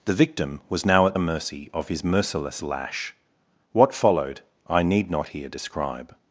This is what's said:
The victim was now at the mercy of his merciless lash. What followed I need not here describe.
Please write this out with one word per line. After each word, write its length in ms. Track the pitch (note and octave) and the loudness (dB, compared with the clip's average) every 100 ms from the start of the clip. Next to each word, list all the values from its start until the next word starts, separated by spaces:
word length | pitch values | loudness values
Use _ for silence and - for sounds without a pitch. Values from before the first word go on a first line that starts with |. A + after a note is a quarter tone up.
The 80 | - | 0
victim 480 | F#2+ D3+ - D2 D2 _ | 2 2 2 -6 -6 _
was 160 | F2+ | -2
now 200 | F#2+ F#2 F#2+ | 4 6 4
at 100 | |
the 60 | F#2+ | 2
mercy 520 | E2+ D#2+ - D2 D2 | -2 -2 -6 -12 -10
of 160 | D#2+ - | -8 -6
his 140 | D#2 | -4
merciless 600 | F2+ F#2+ G2 F2 C#2+ - | 0 0 0 -4 -6 -8
lash. 520 | D2+ C2+ C2 - - _ _ _ _ _ _ | -8 -8 -8 -10 -12 _ _ _ _ _ _
What 220 | A2 C3+ | 4 4
followed 460 | - A2+ E2+ C#2 C#2 _ _ - | 6 2 2 -2 -10 _ _ -2
I 160 | E2+ | 2
need 280 | F2 G2+ F#2 | 4 2 0
not 180 | D#2 D2 | -4 -6
here 200 | D2+ C2+ | -10 -10
describe. 680 | C2+ - - C#2+ B1+ B1+ - _ | -12 -10 -6 -6 -6 -14 -20 _